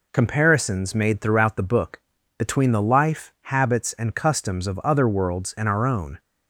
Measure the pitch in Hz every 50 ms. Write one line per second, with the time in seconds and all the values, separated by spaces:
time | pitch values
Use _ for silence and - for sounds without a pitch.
0 | _ _ - 139 120 107 - 147 151 165 160 135 - - 98 92 95 95 - 110
1 | 104 107 110 101 - 107 107 110 110 110 - - 98 92 123 113 82 - - _
2 | _ _ _ _ _ _ _ _ 113 - - 139 135 127 117 104 101 110 123 139
3 | 151 160 156 - - - _ _ _ - 135 135 135 117 120 113 - - - -
4 | 113 110 - - - 160 143 - - - 92 92 90 101 95 95 - 143 156 143
5 | 131 113 101 98 95 90 87 92 95 - - - 110 107 101 104 117 135 131 101
6 | 80 71 73 - _ _ _ _ _